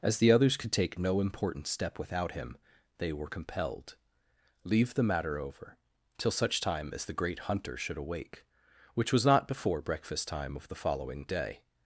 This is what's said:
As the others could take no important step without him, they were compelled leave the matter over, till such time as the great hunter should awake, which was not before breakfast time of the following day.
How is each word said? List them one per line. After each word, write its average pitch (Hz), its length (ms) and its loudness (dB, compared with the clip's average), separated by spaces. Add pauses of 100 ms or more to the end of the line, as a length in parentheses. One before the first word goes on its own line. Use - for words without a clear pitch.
As 110 140 0
the 117 140 8
others 131 260 8
could - 140 -6
take - 260 0
no 92 240 2
important 92 460 -2
step - 320 -4
without 90 320 -4
him, 64 260 -8 (400)
they 82 160 -2
were 73 140 -6
compelled - 680 -6 (680)
leave 110 300 2
the 131 100 2
matter 80 360 0
over, - 380 -10 (400)
till 113 140 0
such - 300 0
time 78 320 -2
as - 120 -8
the 95 80 -6
great 87 260 -2
hunter 95 380 -4
should - 200 -6
awake, 76 480 -8 (480)
which - 180 0
was 120 140 4
not 139 220 8
before 90 340 -2
breakfast 78 460 -4
time 71 280 -4
of 71 120 -10
the - 80 -10
following 69 480 -4
day. 71 380 -4 (240)